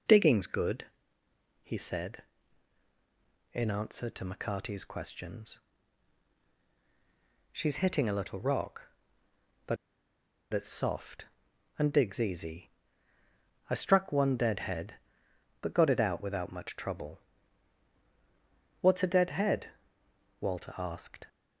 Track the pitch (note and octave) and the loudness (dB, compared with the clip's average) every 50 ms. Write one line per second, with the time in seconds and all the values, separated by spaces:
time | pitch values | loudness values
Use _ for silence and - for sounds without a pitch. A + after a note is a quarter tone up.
0 | _ - G#3+ G#3 G3+ D#3+ B2 G#2 F#2+ - - G#2 F2 F2+ A2+ - - - _ _ | _ 8 8 8 10 8 6 6 2 0 -2 0 0 0 -2 -4 -8 -18 _ _
1 | _ _ _ _ _ _ _ _ _ _ _ _ _ - B2 G2+ - - - E2+ | _ _ _ _ _ _ _ _ _ _ _ _ _ -6 -4 -4 -2 -4 -4 -4
2 | F2 G2 A#2 - - _ _ _ _ _ _ _ _ _ _ _ _ _ _ _ | -4 -6 -10 -14 -20 _ _ _ _ _ _ _ _ _ _ _ _ _ _ _
3 | _ _ _ _ _ _ _ _ _ _ _ A#2+ A#2+ G#2+ G2+ G#2 A2 - - - | _ _ _ _ _ _ _ _ _ _ _ -2 0 0 0 -2 -4 -6 -6 -8
4 | A#2+ A#2 - - G2+ F#2 F#2 _ - A2+ G2+ G2 - - G#2 F#2+ - - - F2 | -8 -8 -6 -6 -8 -8 -8 _ -4 -4 -4 -4 -4 -6 -6 -8 -8 -8 -8 -8
5 | F2 - - - - F2 F#2+ G#2 A2 - - - _ _ _ _ _ _ _ _ | -8 -8 -10 -10 -12 -10 -12 -12 -12 -14 -16 -18 _ _ _ _ _ _ _ _
6 | _ _ _ _ _ _ _ _ _ _ _ _ _ _ _ _ _ _ _ _ | _ _ _ _ _ _ _ _ _ _ _ _ _ _ _ _ _ _ _ _
7 | _ _ _ _ _ _ _ _ _ _ _ - - D3+ C#3+ - F#3+ F3+ - - | _ _ _ _ _ _ _ _ _ _ _ -2 -2 -2 0 2 0 0 2 2
8 | B2+ G#2+ G2+ G2+ F#2+ - - G2 G#2+ C3+ C#3+ G#2 F2 - _ - - - _ _ | 0 2 0 -2 -2 -4 -8 -4 -2 0 0 0 -2 -4 _ -18 -20 -20 _ _
9 | _ _ _ _ _ _ _ _ _ _ _ _ _ - A#2 - _ _ _ _ | _ _ _ _ _ _ _ _ _ _ _ _ _ -6 -6 -6 _ _ _ _
10 | _ _ _ _ _ _ _ _ _ _ G#2 G2+ - - - - - A2+ E2+ - | _ _ _ _ _ _ _ _ _ _ -4 -4 -2 -4 -6 -2 0 -2 -2 -2
11 | - - - - - - _ _ _ _ _ _ _ _ _ - D3 D3 C#3+ D3+ | -8 -14 -18 -18 -20 -20 _ _ _ _ _ _ _ _ _ 0 0 4 4 4
12 | B2 G2 - - A#2 G2 F2+ E2+ - D#2+ D#2+ F2 - _ _ _ _ _ _ _ | 4 4 0 -2 -2 -2 -2 -4 -6 -8 -8 -10 -14 _ _ _ _ _ _ _
13 | _ _ _ _ _ _ _ _ _ _ _ _ _ - B2+ - - - G3 F#3+ | _ _ _ _ _ _ _ _ _ _ _ _ _ -4 -4 -4 4 4 4 4
14 | F#3 - D3+ C#3 C#3 C#3 C3 A#2 B2 A2+ G#2+ - - - F2+ E2 F2 G#2 - - | 4 0 0 2 2 2 2 2 2 2 2 0 -4 -4 -4 -4 -4 -8 -12 -20
15 | _ _ _ _ _ _ _ _ _ _ _ _ - E3 - - D#3+ C#3+ B2+ A2+ | _ _ _ _ _ _ _ _ _ _ _ _ -8 -2 4 4 4 4 4 4
16 | A2 G2 F2+ - G2+ G2 F#2+ F#2 F2+ - F#2 F2+ F2 - - - - G2+ F2+ F2 | 4 2 2 -2 -2 -4 -2 -2 -4 -4 -6 -10 -10 -10 -10 -6 -6 -6 -6 -6
17 | D#2 D2+ E2 - _ _ _ _ _ _ _ _ _ _ _ _ _ _ _ _ | -8 -12 -12 -16 _ _ _ _ _ _ _ _ _ _ _ _ _ _ _ _
18 | _ _ _ _ _ _ _ _ _ _ _ _ _ _ _ _ - F#3 F#3 - | _ _ _ _ _ _ _ _ _ _ _ _ _ _ _ _ 4 4 6 6
19 | - F3 F#3 F3+ F3+ F3 C#3+ D#3+ G#3 G#3 B2+ - - - - _ _ _ _ _ | 0 2 4 2 2 2 0 -2 2 2 0 0 -2 -14 -18 _ _ _ _ _
20 | _ _ _ _ _ _ _ _ - G2 F#2 F2+ - - - - F2+ F2 E2 E2+ | _ _ _ _ _ _ _ _ -4 -2 -2 -4 -6 -10 -8 -6 -6 -6 -6 -8
21 | - - - - - - _ _ _ _ _ _ | -12 -16 -16 -18 -20 -20 _ _ _ _ _ _